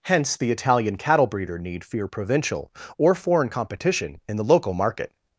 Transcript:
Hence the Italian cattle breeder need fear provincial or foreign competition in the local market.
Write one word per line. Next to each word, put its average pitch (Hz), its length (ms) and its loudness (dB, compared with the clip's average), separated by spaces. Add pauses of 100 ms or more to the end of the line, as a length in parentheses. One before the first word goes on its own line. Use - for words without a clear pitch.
Hence 160 340 0
the 120 140 0
Italian 113 460 2
cattle 151 300 4
breeder 92 320 -6
need 87 240 -8
fear 104 240 -6
provincial 104 640 -4 (260)
or 165 180 4
foreign 170 340 0
competition 107 800 -4
in 104 80 -6
the 107 80 -2
local 113 300 4
market. 98 380 -2 (260)